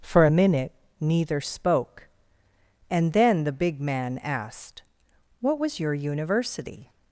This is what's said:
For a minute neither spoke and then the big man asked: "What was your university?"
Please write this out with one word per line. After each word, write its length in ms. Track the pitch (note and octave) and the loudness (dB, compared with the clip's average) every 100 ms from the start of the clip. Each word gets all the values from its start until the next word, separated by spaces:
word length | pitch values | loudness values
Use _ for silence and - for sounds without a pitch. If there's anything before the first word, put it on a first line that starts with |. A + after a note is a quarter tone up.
For 240 | - F3 | 4 4
a 60 | D#3 | 6
minute 440 | D#3+ F#3+ C#3+ C3 _ _ _ | 6 4 2 -4 _ _ _
neither 400 | D#3 E3 E3 D3+ | -2 0 0 -4
spoke 680 | - - F3+ D3+ A#2 - - _ _ _ _ _ _ _ _ | -6 -4 2 2 0 -16 -20 _ _ _ _ _ _ _ _
and 240 | F3 E3 | 0 2
then 300 | F3+ A#3+ F3+ | 4 4 4
the 100 | D3 | -2
big 260 | C#3 F3 C#3 | -2 -4 -2
man 380 | C#3+ C3 B2 B2+ | -4 -2 -4 -6
asked: 640 | - C3 A2 - - - _ _ _ _ _ _ | -6 -6 -8 -14 -20 -20 _ _ _ _ _ _
"What 200 | B3 D4+ | -2 -2
was 200 | D4+ A3 | -4 -2
your 140 | D#3 | -4
university?" 960 | D3 C#3+ D3 D#3 G#3+ B3 - B2+ G2+ C#3 _ _ | -2 -4 -4 0 -2 -2 -8 -10 -14 -20 _ _